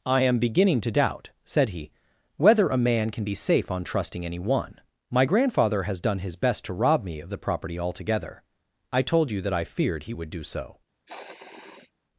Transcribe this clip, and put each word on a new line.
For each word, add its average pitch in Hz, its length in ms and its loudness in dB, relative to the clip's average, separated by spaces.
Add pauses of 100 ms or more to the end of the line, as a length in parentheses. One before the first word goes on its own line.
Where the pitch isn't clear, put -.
"I 131 160 4
am 123 160 4
beginning 123 420 4
to 117 100 0
doubt," 120 420 0 (120)
said 131 280 2
he, 82 200 -8 (460)
"whether 196 320 6
a 131 80 2
man 117 340 2
can 107 140 -6
be 101 100 -2
safe 127 380 2
on 90 120 -2
trusting 87 440 -4
any 85 120 -6
one. 104 400 -4 (300)
My 127 160 2
grandfather 135 600 2
has 90 180 -4
done 101 180 0
his 90 160 -6
best 120 300 -2
to 98 80 -8
rob 117 320 0
me 80 160 -6
of 87 80 -14
the 95 100 -8
property 87 400 -4
altogether." 90 640 -4 (480)
"I 131 120 0
told 156 280 2
you 101 120 -2
that 95 100 0
I 87 100 0
feared 85 400 -2
he 87 120 -8
would 82 160 -8
do 82 120 -8
so." 67 380 -6 (1400)